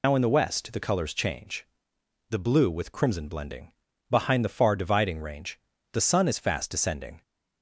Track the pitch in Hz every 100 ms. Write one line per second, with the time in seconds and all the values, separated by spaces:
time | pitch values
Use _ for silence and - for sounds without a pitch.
0 | 139 139 120 143 110 - - 113 - 95
1 | 78 - 101 65 69 - _ _ _ _
2 | _ _ _ 110 92 143 113 82 - -
3 | 139 90 76 76 73 67 - _ _ _
4 | _ 123 - 131 110 - 113 98 87 104
5 | 101 80 76 73 90 - _ _ _ 117
6 | - 180 180 - - 78 - 90 - 73
7 | 64 76 _ _ _ _